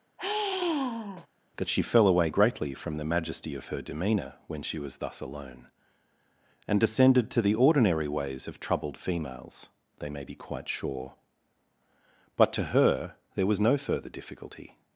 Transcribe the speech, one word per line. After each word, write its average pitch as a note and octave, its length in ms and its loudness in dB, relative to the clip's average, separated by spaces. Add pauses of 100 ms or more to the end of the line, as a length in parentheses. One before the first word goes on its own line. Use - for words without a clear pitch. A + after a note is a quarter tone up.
(1600)
That - 120 -2
she - 120 0
fell A2 260 6
away F2 220 6
greatly D#2+ 460 2
from D2+ 220 -6
the D2+ 80 -4
majesty D#2+ 500 -2
of C2+ 140 -10
her C#2 140 -4
demeanour D#2 540 -2 (100)
when D#2 160 -6
she - 160 -8
was C#2+ 180 -8
thus - 240 -8
alone, C2 480 -10 (1000)
and G2+ 140 2
descended B2+ 500 4
to A#2 120 2
the G2+ 120 4
ordinary G#2+ 540 4
ways C#2 400 -4
of D#2+ 100 -12
troubled D#2 380 -2
females, C#2+ 720 -6 (300)
they D2 100 -6
may D2 160 -6
be C#2+ 100 -12
quite - 340 -8
sure. C2 460 -6 (1200)
But A2 180 6
to G2 100 0
her F2+ 520 2 (180)
there F#2+ 120 2
was G2+ 140 2
no A#2 160 4
further D#2+ 320 -4
difficulty. - 680 -14 (180)